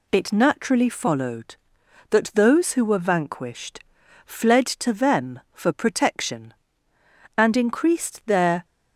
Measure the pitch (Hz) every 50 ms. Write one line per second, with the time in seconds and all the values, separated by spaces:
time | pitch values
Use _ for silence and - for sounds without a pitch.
0 | _ _ - 196 180 - - 208 247 294 - _ - - 262 240 247 240 - -
1 | - 175 156 135 131 123 117 113 110 - - _ _ _ _ _ _ _ _ -
2 | _ _ - 214 208 - _ 214 202 233 277 339 349 - - 262 233 208 208 190
3 | 175 190 180 170 147 135 - - 131 120 117 - - - _ - - _ _ _
4 | _ _ - - _ - - - - 226 233 254 254 - - _ - 247 220 196
5 | 262 285 247 151 127 131 127 120 _ _ _ - - 180 151 - - 226 - -
6 | 294 - _ - - - 123 113 113 113 _ _ _ _ _ _ _ _ _ _
7 | _ _ _ _ _ - _ - 220 226 208 247 240 233 - - - 330 339 330
8 | - - - - _ - 208 185 175 175 170 175 - _ _ _ _ _ _